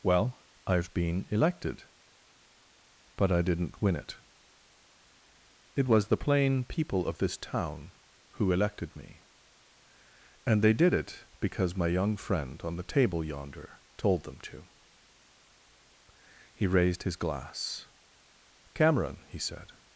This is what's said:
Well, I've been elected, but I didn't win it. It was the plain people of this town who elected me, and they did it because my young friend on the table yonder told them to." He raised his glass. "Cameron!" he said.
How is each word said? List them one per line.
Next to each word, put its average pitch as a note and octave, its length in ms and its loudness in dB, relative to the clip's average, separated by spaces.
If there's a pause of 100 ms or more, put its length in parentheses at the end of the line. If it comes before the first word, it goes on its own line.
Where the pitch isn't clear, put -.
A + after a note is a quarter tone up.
Well, F#2+ 440 2 (180)
I've F2+ 300 0
been E2+ 340 0
elected, A2 540 0 (1300)
but F#2+ 160 2
I F2 120 4
didn't F2 400 0
win F#2+ 120 2
it. - 220 -10 (1600)
It C3+ 120 0
was A2 220 4
the - 160 0
plain C#3 400 2
people G2 420 -2
of E2+ 120 -4
this - 180 0
town D#2 560 -6 (400)
who F#2+ 200 0
elected F#2 440 -2
me, - 260 -16 (1200)
and G#2+ 160 4
they A2 100 6
did B2 220 4
it - 320 -4 (160)
because F2+ 340 -2
my F2 120 0
young G2 280 0
friend D#2 460 -4
on E2+ 160 -6
the F2 120 -10
table F#2 320 2
yonder C#2+ 600 -10 (160)
told F#2 260 2
them C2+ 160 -14
to." - 240 -16 (1900)
He G#2 120 -2
raised F2+ 360 4
his F2+ 160 -4
glass. - 680 -8 (840)
"Cameron!" B2 540 2
he - 120 -12
said. - 380 -10 (200)